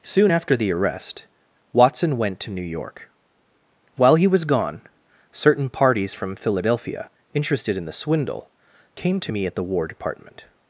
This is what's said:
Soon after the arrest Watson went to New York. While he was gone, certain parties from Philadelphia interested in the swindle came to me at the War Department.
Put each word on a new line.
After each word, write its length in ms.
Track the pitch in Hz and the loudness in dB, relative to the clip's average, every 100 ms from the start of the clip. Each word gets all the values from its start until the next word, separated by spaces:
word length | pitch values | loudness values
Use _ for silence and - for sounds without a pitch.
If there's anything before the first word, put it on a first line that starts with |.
Soon 280 | - - 208 | 0 2 4
after 260 | 170 - | 2 0
the 160 | 123 104 | 0 2
arrest 560 | 87 95 78 - - _ _ _ _ _ | 2 0 -2 -14 -18 _ _ _ _ _
Watson 440 | 120 127 - 165 127 | 4 4 4 -2 0
went 220 | 107 92 | -2 -4
to 100 | - | -8
New 120 | 92 | -8
York. 480 | 90 80 55 - - _ _ _ _ _ _ _ _ - | -6 -8 -10 -16 -20 _ _ _ _ _ _ _ _ 2
While 180 | 127 | 4
he 140 | 160 190 | 6 4
was 160 | 180 | 2
gone, 360 | 156 131 82 76 - _ _ _ _ | 2 0 -2 -8 -18 _ _ _ _
certain 360 | - 151 143 131 | 2 2 4 -2
parties 460 | - 135 117 98 | 2 4 4 -2
from 220 | - 95 95 | -6 -8 -4
Philadelphia 760 | 113 98 101 120 - - - _ _ | -2 0 0 -2 -4 -10 -12 _ _
interested 440 | 151 147 135 - 95 | -6 -2 -4 -2 -6
in 80 | |
the 80 | 80 | -6
swindle 560 | - 147 160 107 55 - _ _ _ _ | -10 -2 -2 -2 -8 -12 _ _ _ _
came 260 | - 175 190 | -6 -4 -4
to 120 | - | -4
me 160 | 104 95 | -4 -4
at 100 | - | -4
the 80 | |
War 240 | 90 92 82 | -4 -4 -4
Department. 580 | - - - - - - _ | -6 -8 -8 -16 -20 -20 _